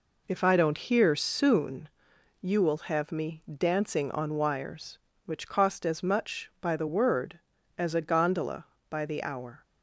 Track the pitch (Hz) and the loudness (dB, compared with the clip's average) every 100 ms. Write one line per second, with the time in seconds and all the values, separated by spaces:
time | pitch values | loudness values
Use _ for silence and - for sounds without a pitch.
0 | _ _ - 185 185 180 156 147 - 240 | _ _ -8 0 4 6 4 0 0 4
1 | 185 147 - - 285 202 143 135 156 _ | 6 4 -2 2 4 4 0 -10 -14 _
2 | _ _ _ _ 185 208 170 151 - 151 | _ _ _ _ -2 2 2 2 -2 -2
3 | 151 156 160 160 - 147 170 185 208 160 | -2 -4 -4 -8 -14 -2 0 2 0 -2
4 | 143 - 151 151 151 139 139 156 - - | -2 -4 -4 0 -2 -2 -6 -10 -16 -20
5 | _ _ - 160 - - 196 - 165 160 | _ _ -10 -8 -4 2 2 2 -4 -2
6 | 185 208 - - - _ 175 160 156 175 | -2 -2 -2 -12 -12 _ -4 -2 -2 0
7 | 247 135 135 - _ _ _ - 175 165 | 2 0 -4 -14 _ _ _ -6 -2 -2
8 | 156 165 175 180 135 - - _ _ 156 | 2 2 4 0 -2 -6 -12 _ _ -6
9 | 151 151 - 131 123 127 _ _ | -4 -4 -6 -8 -10 -16 _ _